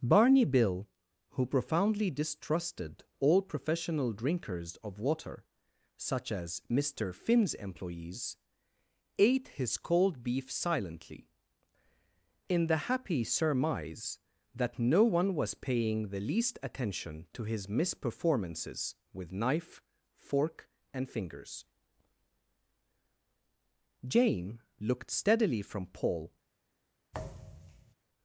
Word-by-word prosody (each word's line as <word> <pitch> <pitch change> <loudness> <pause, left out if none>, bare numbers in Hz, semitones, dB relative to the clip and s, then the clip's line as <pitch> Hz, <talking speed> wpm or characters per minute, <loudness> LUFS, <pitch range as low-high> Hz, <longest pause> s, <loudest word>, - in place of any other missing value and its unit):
Barney 245 - +8
Bill, 105 -8 +2 0.4
who 130 - 0
profoundly 185 - +2
distrusted 150 - -3 0.2
all 165 +8 +6
professional 155 -5 -1
drinkers 100 - -3
of 105 -2 -10
water, 155 +8 -3 0.5
such 130 -2 -3
as 85 -5 -4
Mister 140 -7 0
Finn's 225 - +3
employees, 90 -3 -7 0.8
ate 260 +6 +5
his 130 -4 -1
cold 175 -6 +2
beef 130 +2 -2
silently, 100 - -3 1.2
in 170 -2 +3
the 160 +4 +1
happy 210 - 0
surmise 145 - 0 0.4
that 125 0 -2
no 140 - +6
one 190 -4 +3
was 105 -9 0
paying 110 -3 -1
the 100 0 -5
least 230 - 0
attention 85 - -5
to 115 - -6
his 110 -3 -4
misperformances 120 - -1 0.2
with 95 -2 -10
knife, 130 - -1 0.3
fork 145 +3 -2 0.2
and 130 0 -4
fingers. 85 -11 -7 2.4
Jane 115 - +2 0.2
looked 125 +4 -3
steadily 210 - +4
from 100 -2 -7
Paul - - -3
130 Hz, 95 wpm, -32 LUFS, 100-170 Hz, 2.4 s, Barney